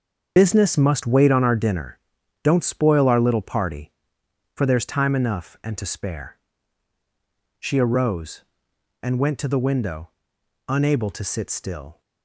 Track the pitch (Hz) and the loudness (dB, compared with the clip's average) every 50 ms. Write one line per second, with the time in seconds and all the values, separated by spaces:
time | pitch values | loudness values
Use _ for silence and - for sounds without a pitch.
0 | _ _ _ _ _ _ _ 180 196 185 - 214 208 180 - 151 139 139 147 - | _ _ _ _ _ _ _ 4 4 6 6 4 4 4 2 2 2 2 2 0
1 | - 120 120 135 143 139 135 127 127 123 120 110 110 110 98 85 69 62 - _ | -2 2 4 6 6 6 6 4 4 2 2 0 0 -2 -2 -4 -6 -10 -16 _
2 | _ _ _ _ _ _ _ _ _ 147 165 175 - - - _ 151 151 151 147 | _ _ _ _ _ _ _ _ _ 2 2 2 0 -4 -4 _ 2 4 4 4
3 | 139 131 120 120 120 120 117 110 - - - 113 95 87 78 73 76 _ _ _ | 4 4 4 4 2 2 0 -2 -4 -4 -4 -4 -4 -4 -6 -10 -14 _ _ _
4 | _ _ _ _ _ _ _ _ _ _ _ - 139 131 127 120 - - - 143 | _ _ _ _ _ _ _ _ _ _ _ -4 0 0 0 0 -2 -4 -4 -2
5 | 139 139 139 135 127 117 104 87 - - - _ - 113 107 - 98 - - - | 0 0 0 0 0 -2 -2 -4 -8 -12 -20 _ -12 -10 -8 -8 -8 -10 -10 -8
6 | - 95 82 73 65 65 - _ _ _ _ _ _ _ _ _ _ _ _ _ | -8 -8 -8 -8 -12 -16 -18 _ _ _ _ _ _ _ _ _ _ _ _ _
7 | _ _ _ _ _ _ _ _ _ _ _ _ - - 139 135 123 117 120 127 | _ _ _ _ _ _ _ _ _ _ _ _ -8 -2 0 0 2 2 0 0
8 | 127 117 95 85 80 - - - _ _ _ _ _ _ _ _ _ _ _ _ | 0 -2 -4 -4 -8 -12 -16 -20 _ _ _ _ _ _ _ _ _ _ _ _
9 | - 123 127 123 139 147 147 - - 131 139 131 123 135 139 131 107 92 80 78 | -6 -4 -2 0 -2 -2 -2 -4 -4 -2 -2 0 0 0 -2 -2 -2 -4 -6 -8
10 | 82 _ _ _ _ _ _ _ _ _ _ _ _ - 131 143 143 147 147 127 | -12 _ _ _ _ _ _ _ _ _ _ _ _ -4 -2 0 0 0 0 0
11 | 110 101 - - 101 - - 113 101 - - - - 95 87 78 69 76 - _ | -2 -6 -6 -8 -10 -8 -6 -8 -8 -8 -10 -10 -8 -8 -10 -8 -12 -14 -18 _
12 | _ _ _ _ | _ _ _ _